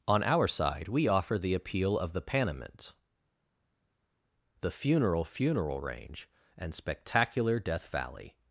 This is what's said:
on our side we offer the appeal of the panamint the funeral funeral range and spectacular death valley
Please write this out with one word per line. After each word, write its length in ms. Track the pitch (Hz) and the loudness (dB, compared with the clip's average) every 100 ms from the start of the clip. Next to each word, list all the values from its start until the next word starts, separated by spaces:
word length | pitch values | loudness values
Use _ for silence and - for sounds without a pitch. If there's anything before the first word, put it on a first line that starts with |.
| - | 4
on 160 | 104 | 4
our 240 | 110 165 98 | 4 2 2
side 400 | - 73 76 85 | 2 0 0 -2
we 200 | 131 135 | 0 4
offer 300 | 95 - 107 | 2 2 -2
the 160 | 92 | 0
appeal 440 | 92 - 95 95 101 | 0 0 0 2 2
of 160 | 85 | 0
the 100 | 85 | -4
panamint 720 | - 135 110 67 60 - - _ _ _ _ _ _ _ _ _ _ _ _ _ _ _ _ _ | -2 -2 -2 -4 -10 -14 -18 _ _ _ _ _ _ _ _ _ _ _ _ _ _ _ _ _
the 100 | 90 | -6
funeral 540 | - 135 160 110 85 | -2 2 4 4 2
funeral 560 | 85 - 135 139 76 69 | -2 0 0 2 0 -2
range 480 | 69 60 52 - - _ _ - | -4 -8 -12 -16 -18 _ _ -10
and 180 | 85 | -8
spectacular 840 | - - 76 - 117 120 - 113 117 | -6 -6 -8 0 2 2 0 0 0
death 280 | 98 82 - | 0 -4 -4
valley 480 | 69 64 65 - _ _ | -6 -6 -10 -16 _ _